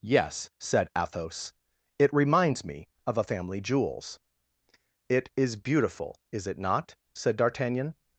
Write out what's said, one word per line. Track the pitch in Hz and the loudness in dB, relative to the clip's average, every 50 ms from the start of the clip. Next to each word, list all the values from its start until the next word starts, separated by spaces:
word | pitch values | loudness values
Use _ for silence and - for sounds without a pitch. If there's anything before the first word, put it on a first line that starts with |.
| - | 2
"Yes," | 107 131 127 82 78 - - - - _ _ | 4 4 4 4 2 -6 -12 -12 -14 _ _
said | - - - 113 92 - _ | -4 2 2 2 2 2 _
Athos, | 85 85 - - 90 82 85 - - - - _ _ _ _ _ _ _ _ _ - | -2 -2 -2 -4 -8 -8 -8 -10 -12 -12 -14 _ _ _ _ _ _ _ _ _ 2
"it | 143 139 | 2 4
reminds | 147 147 143 143 151 180 185 160 127 - - | 6 4 4 4 4 4 4 2 0 -2 -4
me | 82 71 73 - _ _ _ _ | -10 -10 -10 -14 _ _ _ _
of | - 113 110 | -2 0 0
a | |
family | 104 - 113 92 90 90 95 101 | 0 0 -2 -4 -4 -6 -6 -6
jewels." | 98 117 131 139 113 76 62 - - - - _ _ _ _ _ _ _ _ _ _ _ _ _ _ _ _ _ _ _ | -4 -2 0 0 0 -2 -4 -8 -12 -14 -16 _ _ _ _ _ _ _ _ _ _ _ _ _ _ _ _ _ _ _
"It | 127 127 - - _ | 0 0 0 -2 _
is | - 135 123 113 | 0 0 0 0
beautiful, | 98 _ 127 147 151 117 95 - - 78 - - _ _ _ | -6 _ 0 2 2 2 2 -2 -6 -10 -10 -10 _ _ _
is | - 107 90 | -8 -6 -6
it | 98 87 | -6 -6
not?" | 80 95 92 98 135 170 - - _ _ _ _ | -4 0 0 0 0 0 -6 -20 _ _ _ _
said | - - 127 110 | -2 -2 0 2
D'Artagnan. | 107 120 120 - - 131 120 123 127 135 156 160 _ _ _ _ | 2 2 0 2 0 -2 -2 -2 -2 -4 -4 -8 _ _ _ _